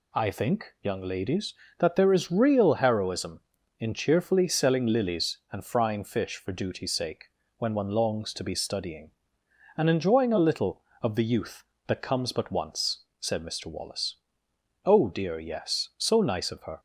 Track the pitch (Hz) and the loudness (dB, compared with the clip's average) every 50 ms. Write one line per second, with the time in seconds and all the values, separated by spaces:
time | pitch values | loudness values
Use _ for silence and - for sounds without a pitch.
0 | _ _ - 131 113 104 - - 104 123 185 220 - - _ _ - 101 95 95 | _ _ -2 -2 -2 -2 0 -2 0 0 0 -2 -4 -16 _ _ -6 -6 -4 -4
1 | 92 92 92 92 95 123 151 202 - - - _ - - _ _ 170 175 - - | -4 -4 -4 -2 -2 0 -2 -2 -2 -6 -14 _ -20 -20 _ _ 0 2 4 4
2 | 190 190 190 175 - - 170 190 247 294 285 254 220 165 123 104 131 127 117 104 | 4 6 4 4 2 0 2 4 4 6 6 6 6 6 4 4 4 4 4 4
3 | 95 92 90 85 - 85 82 - _ _ _ _ _ _ _ _ 113 110 107 - | 0 -2 -2 -4 -6 -8 -12 -16 _ _ _ _ _ _ _ _ -4 -4 -4 -2
4 | - - 151 175 175 - 185 190 185 170 - - - 131 127 131 123 113 110 117 | 2 4 4 4 4 2 2 2 2 2 0 2 2 2 2 4 2 2 2 2
5 | 104 90 87 82 - - - _ _ _ - 98 - - - 123 113 110 107 101 | 2 0 -2 -2 -4 -6 -6 _ _ _ -10 -10 -10 -2 0 0 0 2 -2 -4
6 | 95 - - 120 98 - - - - - 95 90 101 92 90 - 95 90 - - | -8 -4 -4 -4 -4 -4 -6 -10 -8 -8 -6 -4 -4 -6 -6 -6 -6 -6 -4 -4
7 | 87 80 - _ - _ _ _ _ _ _ _ 120 113 107 104 98 98 101 113 | -4 -6 -8 _ -20 _ _ _ _ _ _ _ -4 -2 0 -2 -2 0 0 0
8 | 113 110 107 110 107 - - - 104 104 92 - - - 104 98 92 90 78 76 | 0 0 -2 -4 -8 -8 -10 -8 -6 -6 -4 -4 -4 -4 -4 -6 -4 -8 -10 -12
9 | 76 - _ _ _ _ _ _ _ _ _ _ - - - - 160 165 165 165 | -16 -20 _ _ _ _ _ _ _ _ _ _ -20 -14 -6 0 2 2 2 2
10 | 147 185 233 269 262 240 220 196 165 160 147 - 110 92 - _ _ _ _ _ | 4 4 4 4 4 4 4 4 4 4 2 2 -2 -2 -2 _ _ _ _ _
11 | - 117 107 117 113 113 120 110 85 - - - _ _ _ _ _ - 110 - | -4 -2 0 0 0 2 0 0 0 -4 -14 -20 _ _ _ _ _ -6 -6 -4
12 | - - 131 127 127 117 - - 110 - 95 85 78 78 - - - - - - | -2 -2 -2 -2 -2 -2 -4 -4 -6 -2 -4 -4 -4 -4 -6 -6 -4 -4 -6 -8
13 | _ _ _ _ - - 101 82 80 82 - - - 82 80 - - - - - | _ _ _ _ -6 -6 -6 -6 -6 -8 -10 -10 -10 -10 -10 -12 -12 -12 -8 -8
14 | - - - _ _ _ _ _ _ _ _ _ _ _ _ _ _ 170 208 214 | -8 -8 -8 _ _ _ _ _ _ _ _ _ _ _ _ _ _ 4 6 6
15 | 143 95 - 104 98 90 82 80 80 80 78 78 - - - - - - _ _ | 4 2 -2 -4 -4 -4 -6 -6 -6 -8 -8 -8 -6 -6 -6 -6 -6 -8 _ _
16 | - - 220 233 202 135 92 87 - - 98 - - - 80 - | -2 0 2 2 2 0 -2 -2 -4 -6 -8 -10 -12 -14 -14 -12